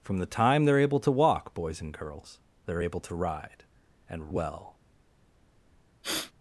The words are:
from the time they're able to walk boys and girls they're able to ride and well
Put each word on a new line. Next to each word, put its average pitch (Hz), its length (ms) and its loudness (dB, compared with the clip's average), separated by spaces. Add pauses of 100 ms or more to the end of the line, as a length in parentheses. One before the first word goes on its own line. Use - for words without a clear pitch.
from 98 160 -4
the 90 80 -2
time 135 400 4
they're 143 140 6
able 143 220 4
to 147 100 4
walk 131 420 2
boys 82 260 -6
and 78 140 -8
girls - 460 -14 (260)
they're 85 160 -2
able 85 220 -2
to - 140 -10
ride 82 500 -6 (420)
and 80 260 -10
well 80 440 -6 (1700)